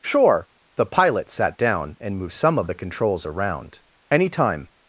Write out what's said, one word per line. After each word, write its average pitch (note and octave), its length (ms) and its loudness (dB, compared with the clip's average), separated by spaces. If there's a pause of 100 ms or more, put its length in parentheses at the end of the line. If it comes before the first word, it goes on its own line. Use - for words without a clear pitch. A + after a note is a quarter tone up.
"Sure." F3+ 460 4 (280)
The A#2 80 2
Pilot D#3 440 2
sat F#2 280 -2
down F2+ 420 -2
and G2+ 180 -8
moved F2+ 160 -8
some D#3 240 2
of F2+ 120 -2
the F2 80 -6
controls F#2+ 520 -4
around. D#2+ 560 -6 (300)
"Anytime." D3 580 0 (200)